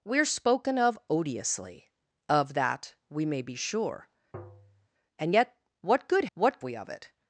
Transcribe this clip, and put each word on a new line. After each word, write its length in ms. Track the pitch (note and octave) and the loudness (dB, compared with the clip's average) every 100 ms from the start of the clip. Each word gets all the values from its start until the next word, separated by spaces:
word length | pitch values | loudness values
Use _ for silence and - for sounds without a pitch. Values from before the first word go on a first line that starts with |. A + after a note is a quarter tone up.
We're 220 | G3+ C#4 | 0 2
spoken 540 | D4+ - A#3+ B3+ C4+ C4 | 2 2 2 2 2 2
of 180 | A#3+ A3 _ | 2 2 _
odiously 760 | D#3 D#3 A2+ - - F#2 - _ _ _ _ - | -2 0 -4 -4 -6 -8 -16 _ _ _ _ 2
of 280 | D3 C#3 | 2 2
that 400 | C#3+ B2+ B2+ - _ _ | 0 0 -2 -10 _ _
we 160 | D3 | -4
may 200 | D#3 C#3 | -2 -2
be 100 | B2+ | -6
sure; 560 | B2 - G#3+ F#3 - - _ _ - - - _ _ _ _ _ - | -8 -4 -4 -4 -6 -16 _ _ -16 -16 -20 _ _ _ _ _ -6
and 160 | D#3 | 2
yet 260 | G#3 B3 _ _ _ | 2 2 _ _ _
what 260 | E3+ B3+ - | 0 0 2
good 180 | F4+ C4+ | 0 0
what 260 | - A3+ - | 0 0 0
we 120 | B2+ A2+ | -10 -10
of 140 | F#2+ | -10
it?" 220 | - - _ | -14 -16 _